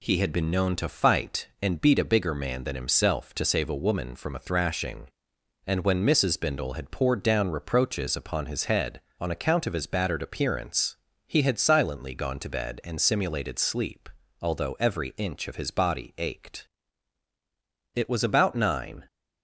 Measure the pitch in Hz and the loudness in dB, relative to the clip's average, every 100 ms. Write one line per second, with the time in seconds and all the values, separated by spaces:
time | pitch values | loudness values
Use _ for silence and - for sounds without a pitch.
0 | - 90 92 87 80 90 92 90 80 - | 2 2 2 0 2 2 2 0 -4 2
1 | 131 87 - - - _ 101 82 147 110 | 4 4 0 -10 -10 _ -2 2 4 4
2 | 76 - 85 73 67 64 65 65 64 - | 4 2 2 -2 -4 -4 -6 -4 0 2
3 | 101 67 - - 80 82 73 71 92 98 | 4 2 -4 -4 0 0 0 0 0 0
4 | 62 62 78 67 - 90 87 - 67 55 | -4 -8 -8 -8 -2 0 2 -2 -6 -8
5 | - _ _ _ _ _ - 95 92 92 | -16 _ _ _ _ _ -2 0 2 4
6 | 110 - 92 - 78 69 65 71 69 - | 4 4 2 0 -2 -2 -4 -6 -8 0
7 | 127 117 110 110 98 78 - 123 127 - | 2 4 2 2 2 -2 2 2 2 -2
8 | 67 76 - 78 69 71 - 107 62 - | -4 -4 -4 -4 -2 -4 0 0 0 -8
9 | _ _ 90 85 - 165 110 85 - 92 | _ _ -6 -2 2 2 2 -4 -2 -2
10 | 92 80 71 - 135 67 58 - - - | 0 -2 -4 -2 0 0 -4 -4 -4 -6
11 | _ _ _ 160 135 113 - 156 92 71 | _ _ _ 2 2 2 4 4 2 -4
12 | 67 64 67 67 - 65 58 58 85 80 | -8 -6 -4 -4 -4 -4 -6 -8 -8 -2
13 | - 104 92 76 65 - - 123 90 - | 0 2 0 -2 -4 -4 -2 -2 -4 -6
14 | - - _ _ 85 80 69 - 117 87 | -20 -20 _ _ -2 0 -2 0 0 0
15 | 67 - 101 - - - 69 - 90 71 | -6 -4 -6 -4 -8 -6 -4 0 0 0
16 | 60 - 82 - - - - _ _ _ | -8 -4 -4 -4 -16 -20 -20 _ _ _
17 | _ _ _ _ _ _ _ _ _ 120 | _ _ _ _ _ _ _ _ _ -6
18 | 117 117 113 131 185 117 104 69 53 55 | -2 0 2 4 2 2 0 0 -4 -12
19 | - _ _ _ | -16 _ _ _